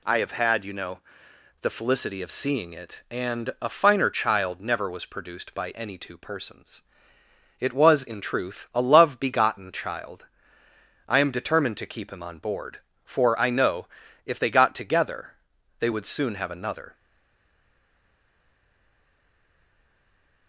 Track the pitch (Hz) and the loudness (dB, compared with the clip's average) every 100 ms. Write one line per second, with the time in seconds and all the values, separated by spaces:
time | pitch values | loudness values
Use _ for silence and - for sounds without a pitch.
0 | 104 117 98 - 117 110 98 98 92 92 | 0 0 0 0 2 2 -2 -6 -8 -8
1 | _ - - - _ _ - - 117 131 | _ -20 -20 -20 _ _ -6 -2 0 0
2 | 110 95 90 - 143 135 87 85 87 - | 0 -6 -6 -4 -2 -2 -4 -12 -14 -18
3 | _ 123 123 120 117 - 117 - 202 208 | _ -6 -4 -4 -6 -6 -8 2 4 4
4 | 117 - 120 107 92 90 107 113 98 87 | 2 0 0 2 0 -4 -2 -2 -2 -6
5 | - 101 87 87 - - 92 - 110 90 | -10 -10 -10 -12 -10 -8 -8 -8 -10 -10
6 | - 85 - 98 - - - - _ _ | -14 -16 -10 -10 -10 -16 -20 -20 _ _
7 | _ _ _ _ _ _ 123 127 156 147 | _ _ _ _ _ _ -4 6 6 6
8 | 135 107 - 120 90 - - 120 127 151 | 0 -8 -4 -4 -4 -10 -4 -2 6 8
9 | 160 127 135 123 110 95 92 - 98 85 | 8 2 -2 2 2 0 -12 -8 -8 -8
10 | 82 90 - _ _ _ _ _ _ _ | -10 -16 -20 _ _ _ _ _ _ _
11 | - 131 143 123 - 160 139 104 107 - | 0 2 2 0 2 2 2 -2 -8 -8
12 | 101 92 87 82 110 95 69 - _ _ | -10 -10 -12 -8 -6 -4 -6 -14 _ _
13 | _ - 123 113 123 123 123 87 - - | _ 2 4 6 2 4 2 2 -10 -20
14 | - - - 123 120 131 127 - 98 160 | -20 -18 -8 -2 2 6 4 2 -2 0
15 | 156 60 - _ _ _ _ _ 120 107 | 0 -4 -12 _ _ _ _ _ 0 0
16 | 101 - 135 98 90 85 104 - - _ | -4 -2 -2 -2 -6 -6 -6 -8 -12 _
17 | _ _ _ _ _ _ _ _ _ _ | _ _ _ _ _ _ _ _ _ _
18 | _ _ _ _ _ _ _ _ _ _ | _ _ _ _ _ _ _ _ _ _
19 | _ _ _ _ _ _ _ _ _ _ | _ _ _ _ _ _ _ _ _ _
20 | _ _ _ _ | _ _ _ _